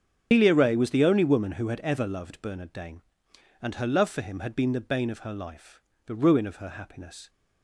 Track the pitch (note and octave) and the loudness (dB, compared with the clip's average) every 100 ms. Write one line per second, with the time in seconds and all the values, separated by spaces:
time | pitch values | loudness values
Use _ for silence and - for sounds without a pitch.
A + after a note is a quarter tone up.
0 | _ _ _ A#3 G#3 D3+ B2+ A#2 B2 C3 | _ _ _ 6 6 6 4 4 2 4
1 | D#3 G3+ D#3 C#3 G2+ G2 A2+ A#2 D#3 C3+ | 4 4 4 2 0 -6 -6 -4 -4 -4
2 | G#2 F#2+ F2 - A2 F#2+ E2+ - E2+ E2 | -4 -6 -10 -12 -10 -10 -12 -14 -14 -16
3 | _ _ _ _ _ _ A#2+ - B2 D#3 | _ _ _ _ _ _ -10 -4 0 0
4 | G3+ - G2+ F#2+ A#2+ A2+ B2+ B2+ A2+ C3 | 0 -2 -8 -8 -6 -2 0 -2 -4 -4
5 | A#2+ A2 A2 G#2 F2 D#2+ - _ _ _ | -2 -6 -10 -10 -10 -14 -20 _ _ _
6 | - A2 D#3 C#3+ G#2 - F#2+ G2 F#2+ - | -14 0 4 4 0 -10 -14 -14 -16 -16
7 | F2 - - _ _ _ | -18 -18 -20 _ _ _